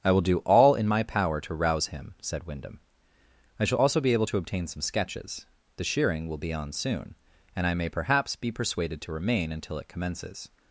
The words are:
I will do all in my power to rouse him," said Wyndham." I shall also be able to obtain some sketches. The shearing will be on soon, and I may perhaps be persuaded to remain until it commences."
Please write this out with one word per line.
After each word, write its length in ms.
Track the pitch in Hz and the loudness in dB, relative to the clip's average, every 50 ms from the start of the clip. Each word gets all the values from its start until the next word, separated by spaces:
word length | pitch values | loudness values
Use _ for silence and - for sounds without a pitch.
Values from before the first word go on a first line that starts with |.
| - | 6
I 80 | 95 | 6
will 100 | 95 95 | 6 6
do 180 | 85 92 90 85 | 6 4 2 2
all 340 | - - 98 113 131 143 143 | 4 6 8 10 10 8 6
in 140 | 117 110 | 4 2
my 160 | 107 107 110 113 | 2 2 0 0
power 360 | - - 107 95 85 78 76 | 0 0 0 0 2 0 -2
to 120 | - - 82 | -4 -6 -2
rouse 340 | 78 82 82 80 78 - | 0 2 2 2 2 -2
him," 280 | - - 71 - - - _ | -4 -6 -10 -12 -14 -16 _
said 260 | - - 82 76 - | -8 -6 -6 -6 -6
Wyndham." 340 | - 73 69 - - - - _ _ _ _ _ _ _ _ _ _ _ _ _ _ _ - | -8 -10 -10 -10 -12 -16 -18 _ _ _ _ _ _ _ _ _ _ _ _ _ _ _ -2
I 60 | 110 | 0
shall 120 | - 127 | 2 4
also 240 | 120 127 143 - 160 | 4 4 4 4 2
be 140 | 135 131 | 2 4
able 140 | 117 110 110 | 4 4 2
to 120 | - - | 2 0
obtain 300 | 101 85 - - 92 87 | -2 -2 -2 -4 -4 -4
some 160 | 78 - 76 - | -4 -6 -8 -8
sketches. 640 | - - 107 92 - - - - - - - - _ _ _ _ _ _ | -2 -2 -2 -2 -2 -4 -10 -10 -10 -14 -14 -16 _ _ _ _ _ _
The 60 | - 92 | -6 -4
shearing 440 | - - 147 151 110 82 78 80 | -2 0 0 0 0 0 -2 -4
will 100 | 82 78 | -6 -6
be 160 | 73 82 82 80 | -6 -4 -4 -4
on 180 | 78 76 71 | -4 -6 -6
soon, 440 | 73 - - 135 113 76 - - - _ _ _ _ _ _ _ _ | -8 -6 -4 -4 -4 -4 -6 -10 -18 _ _ _ _ _ _ _ _
and 100 | 92 87 | -2 -2
I 80 | 87 87 | 0 0
may 160 | 87 85 82 | 0 -2 -2
perhaps 460 | - 82 80 - 139 139 135 - - | -2 -4 -2 0 0 0 0 -4 -10
be 160 | _ - 120 | _ -6 -6
persuaded 500 | 113 - 117 - - - 85 80 80 76 | -4 -4 -6 -4 -2 -4 -4 -4 -4 -8
to 120 | - - 80 | -8 -8 -8
remain 380 | 78 85 110 123 101 82 80 | -4 -2 0 0 0 -2 -4
until 280 | 80 80 - - 80 73 | -6 -8 -8 -8 -8 -10
it 100 | - - | -10 -10
commences." 640 | - 87 87 90 87 - - 90 98 - - - _ _ _ _ | -8 -6 -6 -4 -6 -8 -10 -14 -14 -14 -18 -18 _ _ _ _